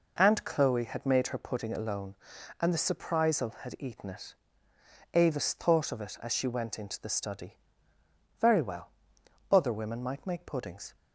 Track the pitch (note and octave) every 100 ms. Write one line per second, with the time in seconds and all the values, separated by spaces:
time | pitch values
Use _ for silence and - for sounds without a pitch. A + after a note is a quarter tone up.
0 | _ - G3 G#3+ - - C#3 B2 A#2+ B2+
1 | C#3 C3 B2+ B2+ - B2+ - - A2 G2+
2 | G2 F#2+ - - - - F3 E3+ - -
3 | - E3 D#3+ D#3 A#2 - B2+ - C3 -
4 | G2 F#2+ - _ _ _ _ _ _ -
5 | - E3+ E3+ D3 - - - E3 - A2
6 | G#2 - A#2+ - B2+ A#2+ A2+ - G2 -
7 | G#2+ - G#2 G2 F#2 _ _ _ _ _
8 | _ _ _ _ A#3 G#3 A2 F2 - _
9 | _ _ _ _ _ G3 C3 G#2+ A2 A#2
10 | B2+ C#3 - F3 - C3+ G2 F#2+ - _
11 | _